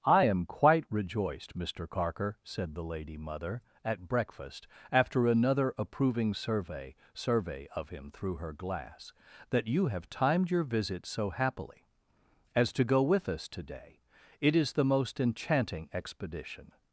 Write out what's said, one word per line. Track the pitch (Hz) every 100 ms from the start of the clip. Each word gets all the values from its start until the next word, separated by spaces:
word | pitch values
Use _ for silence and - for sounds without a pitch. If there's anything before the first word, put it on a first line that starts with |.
"I | - 180
am | 135 95
quite | 85 - 147 160 -
rejoiced, | 107 92 110 92 71 - 90
Mister | 85 -
Carker," | 85 95 85 - 101 101
said | - - 90
the | 78
lady | 82 80 78 78
mother, | 78 76 85 120 _ _
at | 113 110 90
breakfast, | 123 117 - 69 - - - -
after | 131 127 131 120
another | 117 123 139 131 -
approving | 110 - 135 117 110
survey | 98 - 110 87 73 67 - _
survey | - - 117 90 67 71
of | - 82
him | 85 69
through | - 98 85
her | 82
glass, | 76 92 90 65 - - _ - - -
"that | 123 110
you | 147 175
have | 92 -
timed | - 131 175 180
your | 175
visit | 147 113 101 90
so | - - 104
happily, | 90 131 - - - _ _ _ _ _ _ _
as | 123 120
to | -
go | 123 135
with | 135 190 -
us | 80 -
today. | - 71 67 - _ _ _ - _
It | 151
is | 160 147
the | -
most | 135 135 127 -
enchanting | 123 113 - 147 117 85 78
expedition!" | 92 - - 90 80 - - 78 _ _